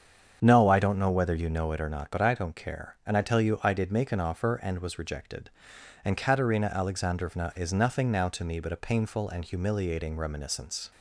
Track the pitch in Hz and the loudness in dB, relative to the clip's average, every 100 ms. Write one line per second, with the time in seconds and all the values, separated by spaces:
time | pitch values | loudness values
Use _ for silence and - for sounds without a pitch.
0 | - - - - 113 120 101 95 98 98 | -20 -20 -20 4 8 8 8 6 4 2
1 | 95 92 90 82 85 80 80 78 78 76 | 2 2 2 0 0 -2 -2 -2 -4 -6
2 | 71 90 110 123 87 - - 76 - - | -6 0 0 0 -6 -8 -10 -10 -12 -14
3 | - 104 101 117 110 107 104 95 92 107 | 0 0 2 2 2 2 0 0 0 0
4 | 135 104 82 82 117 120 101 90 87 - | -2 -2 -2 -2 -2 -2 -4 -4 -6 -8
5 | 80 67 - - - _ - - - - | -8 -8 -10 -14 -14 _ -20 -20 -20 -8
6 | 98 98 - 135 123 107 104 95 95 95 | -4 -2 2 2 2 2 0 -2 -4 -2
7 | 90 87 90 90 85 - 85 95 120 - | -2 -2 -4 -4 -6 -4 -2 2 0 0
8 | 127 101 90 - 82 82 82 82 - 117 | 0 0 0 -2 -6 -4 -6 -8 -2 0
9 | 110 110 104 87 82 90 95 104 90 82 | 0 -4 -4 -6 -6 -2 -2 0 0 -2
10 | 80 78 78 73 69 - 64 - - - | -4 -4 -4 -6 -6 -8 -8 -12 -12 -16